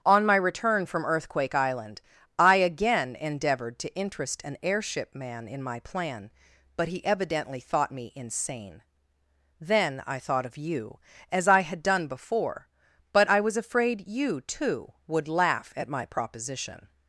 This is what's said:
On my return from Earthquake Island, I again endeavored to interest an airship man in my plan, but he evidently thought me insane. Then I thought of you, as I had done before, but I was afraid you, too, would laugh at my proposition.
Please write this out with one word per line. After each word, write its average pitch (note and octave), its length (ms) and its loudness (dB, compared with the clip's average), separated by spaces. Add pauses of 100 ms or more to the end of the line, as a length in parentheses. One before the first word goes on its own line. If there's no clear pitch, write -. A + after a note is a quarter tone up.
On G#3 200 8
my G#3 100 6
return F#3+ 520 2
from E3 180 -4
Earthquake D3+ 480 0
Island, B2+ 480 -2 (380)
I F#3 160 10
again F3+ 600 2
endeavored C#3 640 -2
to - 160 -8
interest F#3+ 480 -6
an C#3+ 200 -8
airship F#3+ 500 -2
man A#2+ 340 -10
in C3+ 140 -8
my B2 180 -6
plan, C3 520 -8 (440)
but E3+ 120 -2
he F3 180 -8
evidently D#3+ 540 -2
thought D3 320 -2
me B2+ 240 -12
insane. A2+ 680 -8 (760)
Then E3 480 0
I B2+ 100 -4
thought B2+ 300 -2
of A#2 100 -14
you, D3 400 -6 (340)
as F3+ 160 2
I F#3+ 140 8
had D#3+ 220 -8
done F#3 240 2
before, C#3+ 600 -4 (460)
but G3+ 160 6
I G3+ 140 4
was G#3+ 160 0
afraid A#3 500 -2
you, A3 320 -2
too, D#3 540 -4 (120)
would D#3 220 -2
laugh D#3+ 480 2
at C3+ 140 -6
my C#3 160 -4
proposition. - 840 -8 (180)